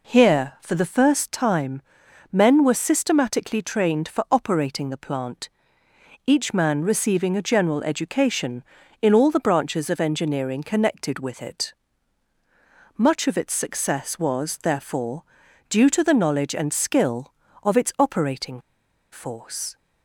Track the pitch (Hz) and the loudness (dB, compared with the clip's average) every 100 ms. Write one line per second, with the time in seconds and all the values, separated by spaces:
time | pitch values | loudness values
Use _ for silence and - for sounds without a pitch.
0 | - 240 233 147 135 - - 175 180 - | 4 6 6 4 -2 -12 -6 -2 0 4
1 | 269 285 - - 240 170 135 135 _ _ | 4 2 -4 -2 0 0 -2 -8 _ _
2 | _ - _ 190 214 294 269 220 - 311 | _ -20 _ 4 6 6 4 2 0 -2
3 | - 311 254 - - 220 - 220 180 156 | 2 2 2 -2 -4 -6 -4 0 0 0
4 | 160 - - 262 - 175 139 - 139 135 | -2 -4 0 0 0 -2 -2 -4 -8 -8
5 | - 139 123 123 - _ _ _ _ _ | -6 -6 -6 -10 -18 _ _ _ _ _
6 | _ - - 277 - 196 156 147 175 214 | _ -8 0 0 0 0 0 0 0 -2
7 | - 185 185 190 - 226 175 147 156 147 | 0 0 0 -2 0 0 2 -2 -4 -6
8 | 165 - 269 - 131 123 _ - _ _ | -6 -2 0 -2 -6 -8 _ -20 _ _
9 | 214 214 294 294 220 170 156 170 147 175 | 4 4 4 2 2 0 0 -6 -4 -2
10 | 160 156 160 143 131 131 147 214 220 - | -2 -2 -2 -2 -4 -6 -4 -2 -2 -2
11 | - 135 131 - 120 - - _ _ _ | -8 -6 -8 -10 -16 -10 -10 _ _ _
12 | _ _ _ _ _ _ _ _ _ - | _ _ _ _ _ _ _ _ _ 0
13 | 247 320 - 175 - - - - - 139 | 2 2 -2 -4 -6 -6 -6 -6 -4 -4
14 | - - 160 127 156 - 165 143 - 147 | -6 -4 -4 -2 -6 -6 -4 -4 -4 -6
15 | 117 151 _ _ _ _ _ 202 269 - | -6 -10 _ _ _ _ _ 4 4 4
16 | 330 269 160 143 143 - 151 - - 285 | 2 2 2 0 -2 -4 -4 -4 0 2
17 | 156 120 135 _ _ _ 208 214 233 - | 2 -2 -10 _ _ _ 0 0 -2 0
18 | 285 - 143 131 - 127 _ _ _ _ | 0 0 -2 -4 -10 -14 _ _ _ _
19 | _ - 131 113 - - - - _ _ | _ -14 -12 -12 -14 -12 -12 -14 _ _